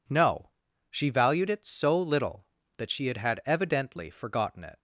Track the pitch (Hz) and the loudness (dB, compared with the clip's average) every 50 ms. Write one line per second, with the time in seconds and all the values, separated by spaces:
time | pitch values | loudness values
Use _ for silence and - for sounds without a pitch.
0 | _ _ 139 151 170 127 78 - - _ _ _ _ _ _ _ _ _ - - | _ _ 2 4 4 4 2 -2 -10 _ _ _ _ _ _ _ _ _ -6 -2
1 | 147 143 113 131 120 127 151 170 190 190 208 208 - - - - - 143 160 180 | -2 0 2 4 4 4 4 2 0 -2 -4 -6 -4 -2 0 2 4 4 2 2
2 | 185 160 147 147 123 90 78 - _ _ _ _ _ _ _ - 113 - - - | 2 0 0 0 0 -2 -6 -10 _ _ _ _ _ _ _ -10 -6 -6 -4 -4
3 | 139 127 123 107 107 117 113 113 - 135 156 170 190 165 156 135 139 - - - | -4 -4 -4 -2 -2 -2 -2 -2 0 -2 0 0 0 0 0 -2 -2 -4 -10 -12
4 | 85 76 - - - 117 - 117 107 98 _ 92 82 76 - _ | -12 -12 -12 -12 -12 -4 -2 -2 -2 -2 _ -12 -16 -16 -16 _